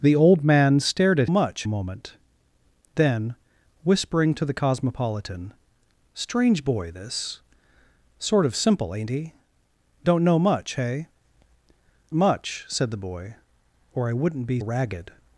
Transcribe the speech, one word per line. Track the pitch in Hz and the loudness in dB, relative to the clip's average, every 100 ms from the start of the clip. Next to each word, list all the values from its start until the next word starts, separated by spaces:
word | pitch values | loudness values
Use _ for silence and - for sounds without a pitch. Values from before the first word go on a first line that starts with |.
The | 143 | 4
old | 147 160 185 | 6 6 6
man | 147 147 139 139 | 6 6 6 4
stared | - - 190 170 | 2 0 2 2
at | 127 | 2
much | 190 127 - | 2 0 -4
a | 107 | -6
moment; | 104 92 101 - - _ _ _ _ _ _ _ | -4 -6 -10 -16 -20 _ _ _ _ _ _ _
then, | - 151 117 113 - _ _ _ _ | 0 0 0 -6 -10 _ _ _ _
whispering | 160 190 - 165 160 | 0 0 0 0 0
to | 151 | 0
the | 143 | -4
cosmopolitan: | 135 139 131 127 - 120 107 - 90 92 - _ _ _ _ _ | -2 -2 0 -4 -4 -6 -6 -10 -12 -12 -16 _ _ _ _ _
"Strange | - - 240 247 185 | -14 -6 0 2 2
boy, | 139 113 85 | 0 -4 -6
this; | 90 107 - - - _ _ _ _ _ _ _ _ | -12 -12 -10 -10 -14 _ _ _ _ _ _ _ _
sort | - 208 | 0 2
of | 147 | 2
simple, | - 220 208 90 | 0 0 0 -2
ain't | 104 110 | -6 -6
he? | 131 160 _ _ _ _ _ _ _ | -6 -8 _ _ _ _ _ _ _
Don't | - 170 | 0 2
know | 175 165 | 4 4
much, | 190 127 - | 2 0 -4
hey?" | - 120 135 160 _ _ _ _ _ _ _ _ _ _ | -6 -4 -6 -10 _ _ _ _ _ _ _ _ _ _
"Much," | 160 190 117 - - - | 0 2 0 -6 -12 -10
said | - 123 | -4 -4
the | 107 | -4
boy, | 95 90 95 113 _ _ _ _ _ | -8 -10 -12 -18 _ _ _ _ _
"or | 131 120 | -6 -4
I | |
wouldn't | 120 170 151 120 | -2 -2 -4 -4
be | 127 | -4
ragged." | 107 120 127 90 85 _ _ | -2 -4 -4 -6 -12 _ _